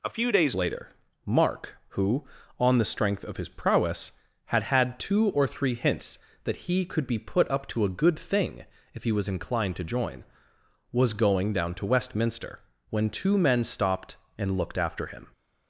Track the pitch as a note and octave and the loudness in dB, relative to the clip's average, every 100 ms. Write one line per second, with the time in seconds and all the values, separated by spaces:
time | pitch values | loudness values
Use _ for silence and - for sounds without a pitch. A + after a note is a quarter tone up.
0 | A2 - A#3+ G3 D3+ G2 F2+ - - _ | -6 -2 2 4 2 2 -2 -2 -10 _
1 | _ _ - B2 D3+ - - - _ - | _ _ 0 2 2 0 -14 -18 _ -2
2 | G2 C3 - - - - B2 B2+ G#2 - | 0 0 -4 -20 -20 0 4 4 2 0
3 | G#2 G2+ - G2 F2 - F#3+ G#3 F2 F2 | 0 -2 -6 -8 -8 -4 0 2 2 -2
4 | - _ _ _ - A#2 G#2 C3 B2 A#2 | -6 _ _ _ -4 -2 2 2 0 -2
5 | - G3+ A3 D3 C3+ - C3+ A#2 D3+ F2+ | -2 2 2 2 0 0 -2 0 0 0
6 | - - _ _ - - - F3+ F3+ - | -4 -6 _ _ -6 -6 -2 -2 0 -2
7 | C3+ A2+ - C#3 C3 C3+ - A#2 G2+ F2+ | -2 -4 0 0 2 0 -2 0 0 2
8 | E3 D#3+ - G3+ A#2 A#1+ - _ _ - | 2 0 -2 -2 -2 -6 -18 _ _ -6
9 | A#2+ G#2 G2+ F#2 - A#2+ G2+ F2+ E2 A#2+ | 0 0 0 -2 -2 -2 -2 -4 -4 -2
10 | F#2 B1+ - _ _ _ _ _ _ A#2+ | -4 -6 -18 _ _ _ _ _ _ 2
11 | B2 G#2+ G#2+ F#2+ G2+ G2 E2+ F2+ G2+ B2 | 2 4 4 4 2 0 -2 -4 0 2
12 | - G#2+ A#2 - - - _ _ _ A2 | 2 0 -2 -2 -8 -14 _ _ _ -2
13 | G#2+ - F#3+ G3+ D#3 B2 A#2 - G2 F#2+ | 0 0 0 4 4 2 0 0 0 0
14 | - - _ - G2 F#2+ E2+ F#2 E2+ - | -6 -20 _ -4 -2 0 -2 -2 -2 -4
15 | D#2+ - - _ _ _ | -8 -10 -18 _ _ _